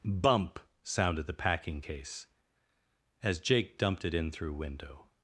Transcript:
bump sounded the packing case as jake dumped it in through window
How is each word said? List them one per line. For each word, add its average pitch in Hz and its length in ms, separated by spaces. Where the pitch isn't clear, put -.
bump 101 560
sounded 85 440
the - 80
packing 82 480
case - 480
as 95 160
jake 120 400
dumped 98 260
it 85 80
in 82 180
through 78 220
window 71 540